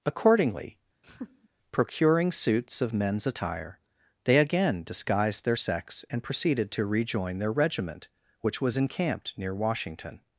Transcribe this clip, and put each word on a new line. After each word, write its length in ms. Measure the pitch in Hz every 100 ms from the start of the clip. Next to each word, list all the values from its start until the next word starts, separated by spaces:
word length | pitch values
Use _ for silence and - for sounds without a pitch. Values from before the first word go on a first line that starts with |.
Accordingly, 760 | - - 226 226 147 92 - - _ _ - - - _ _ _ _
procuring 600 | - 120 - 160 165 175
suits 480 | - - 110 120 -
of 140 | 120
men's 320 | 110 101 104 -
attire, 540 | - 87 85 80 - _ _ _ _ -
they 120 | 135
again 460 | 147 175 190 92
disguised 600 | 82 - - 101 107 101
their 120 | -
sex 500 | 117 - 85 - - -
and 140 | 123
proceeded 480 | - - 175 127 104
to 160 | - 101
rejoin 500 | 107 117 107 92 92
their 140 | 107
regiment, 560 | 120 160 - 87 - - _ _ _
which 220 | 110 -
was 120 | 131
encamped 640 | 123 135 - 175 95 - -
near 160 | 95
Washington. 680 | 98 110 113 - 82 80 85 _